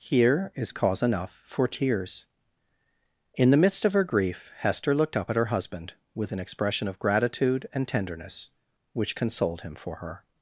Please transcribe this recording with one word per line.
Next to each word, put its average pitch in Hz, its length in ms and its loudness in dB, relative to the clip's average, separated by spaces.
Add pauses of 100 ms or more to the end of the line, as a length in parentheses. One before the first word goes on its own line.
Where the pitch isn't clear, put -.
Here 135 520 2
is 127 160 -4
cause 98 320 0
enough 98 420 -2
for - 220 0
tears." 110 580 -2 (1080)
In 127 160 6
the 147 120 6
midst 196 220 2
of 196 80 2
her 196 100 2
grief, 95 540 -2
Hester 113 380 0
looked 151 200 0
up 101 160 0
at 113 60 -2
her 117 120 2
husband 92 480 -4 (200)
with 107 160 -4
an 104 80 -4
expression 101 480 -2
of 95 140 -6
gratitude 120 760 0
and 135 140 -2
tenderness 90 640 -4 (420)
which 110 240 -2
consoled 90 460 -2
him 80 120 -12
for 80 220 -12
her. 85 260 -12 (200)